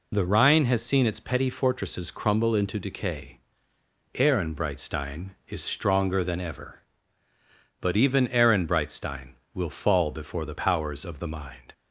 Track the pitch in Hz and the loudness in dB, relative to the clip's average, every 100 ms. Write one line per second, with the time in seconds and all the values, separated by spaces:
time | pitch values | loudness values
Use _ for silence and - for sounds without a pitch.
0 | _ 101 90 104 135 156 131 120 - 139 | _ -2 2 4 6 6 4 0 2 2
1 | 120 - - 123 131 - 127 123 - - | 2 0 -4 0 0 0 0 0 -4 -4
2 | 85 - 110 107 117 110 101 107 95 - | -8 -2 0 2 2 2 0 -2 -6 -4
3 | 98 73 - - _ _ _ _ _ _ | -4 -4 -10 -20 _ _ _ _ _ _
4 | _ - 143 123 82 73 78 69 - 78 | _ 0 2 2 -2 -2 -4 -4 -6 -4
5 | 71 71 95 - _ 95 - - 101 98 | -4 -8 -10 -14 _ -4 -4 0 2 2
6 | 95 95 87 87 87 71 64 - _ _ | 2 0 0 -2 -4 -8 -12 -16 _ _
7 | _ _ _ _ _ _ _ _ 90 95 | _ _ _ _ _ _ _ _ 0 2
8 | 131 135 127 123 120 104 82 85 76 - | 2 2 2 4 4 4 2 0 0 -6
9 | 76 69 64 - _ 92 85 - 107 92 | -6 -8 -12 -20 _ -6 -6 0 2 4
10 | 78 73 76 87 76 73 95 87 76 73 | 2 -4 -6 -6 -6 -2 0 0 -2 -6
11 | 90 78 82 78 69 - - - _ | -8 -6 -6 -6 -10 -14 -20 -20 _